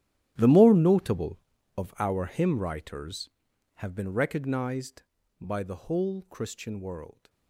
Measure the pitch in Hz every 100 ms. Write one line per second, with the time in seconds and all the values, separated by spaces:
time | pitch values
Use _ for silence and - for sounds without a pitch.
0 | _ _ _ - 117 165 226 196 160 196
1 | - 90 82 - _ _ _ - 90 -
2 | 104 95 90 - 180 131 87 78 - 73
3 | 76 - - _ _ _ _ _ 101 92
4 | 95 98 147 156 135 131 127 131 127 -
5 | _ _ _ _ 92 104 95 92 - 170
6 | 190 190 - - 113 - - 107 95 85
7 | 73 _ _ _